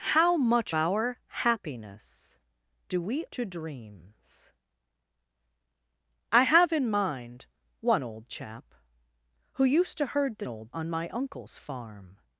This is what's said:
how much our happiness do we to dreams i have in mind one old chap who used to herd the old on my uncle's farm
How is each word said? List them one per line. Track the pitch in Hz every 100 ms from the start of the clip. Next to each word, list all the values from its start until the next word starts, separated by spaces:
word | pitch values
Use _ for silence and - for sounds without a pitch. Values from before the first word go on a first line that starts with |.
how | - 311 349
much | 349 240 240 -
our | 156 165 208 233 - _
happiness | - 233 233 151 123 104 98 - - - - _ _ _ _ _
do | 180
we | 170 277 -
to | -
dreams | 214 175 160 135 110 101 90 _ - - - _ _ _ _ _ _ _ _ _ _ _ _ _ _ _ _ _ _
i | 233
have | 254 330 349
in | 311 247
mind | 208 190 131 120 120 - _ _ _
one | 233 185
old | 123 110 117
chap | - 117 113 _ _ _ _ _ _ _ _ _
who | - 262
used | 302 359 -
to | 277
herd | 285 277 220
the | 202
old | 110 110
on | 160 160
my | 165 165
uncle's | - 269 135 98 -
farm | - 131 113 104 92 98 _